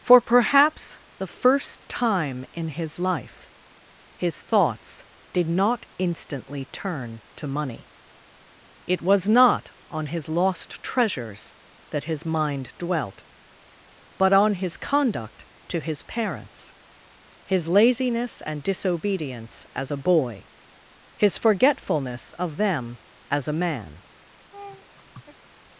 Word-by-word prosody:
For 250 0 +10
perhaps 260 +6 +4 0.2
the - - -4
first 265 +2 +1
time 165 - -1
in 165 -1 -4
his 160 +1 -4
life 180 -7 -4 0.7
his - - -2
thoughts - - 0 0.3
did 175 -2 +1
not 195 +8 +1
instantly 145 -6 -4
turn 125 - -6
to 150 - -4
money. 140 -3 -5 1.0
It 180 0 0
was 195 +2 +3
not 245 +3 +5 0.2
on 155 -2 -4
his 160 0 -4
lost 180 +2 0
treasures 130 - -1 0.4
that 150 0 -4
his 160 -1 -1
mind 150 -5 -2
dwelt, 165 - -3 0.9
but 190 0 +4
on 205 +1 +6
his 185 -2 0
conduct 245 - -1 0.2
to 170 -3 -2
his 155 -3 -4
parents: 230 -2 -5 0.7
his 185 -4 +1
laziness 240 +4 +4
and 150 -2 -5
disobedience 175 - -1
as 135 +3 -3
a 145 - -2
boy; 135 - +1 0.7
his 205 -2 +4
forgetfulness 185 - +2
of 170 -5 -3
them 130 - -1 0.3
as 145 +1 +1
a 155 +2 -1
man. 115 - -4
170 Hz, 110 wpm, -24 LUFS, 145-205 Hz, 1.0 s, For